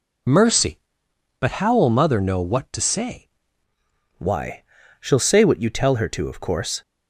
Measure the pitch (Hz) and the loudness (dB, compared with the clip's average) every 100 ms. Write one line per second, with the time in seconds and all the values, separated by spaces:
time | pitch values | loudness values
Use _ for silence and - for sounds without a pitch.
0 | _ _ - 151 233 - 82 - _ _ | _ _ 2 4 4 2 -2 -6 _ _
1 | _ _ _ _ 127 - 208 240 139 113 | _ _ _ _ -4 -2 0 2 4 4
2 | 160 113 95 92 87 123 - - - - | 2 2 0 -2 -2 -4 -4 -6 -4 -4
3 | 247 - _ _ _ _ _ _ _ _ | -8 -12 _ _ _ _ _ _ _ _
4 | _ _ 85 90 62 - _ _ _ _ | _ _ -4 -4 -6 -12 _ _ _ _
5 | - 131 - 202 208 104 113 - 139 123 | 0 0 4 4 4 2 -2 0 0 0
6 | 90 - 69 - - 85 - - _ _ | -2 -4 -8 -6 -6 -4 -4 -10 _ _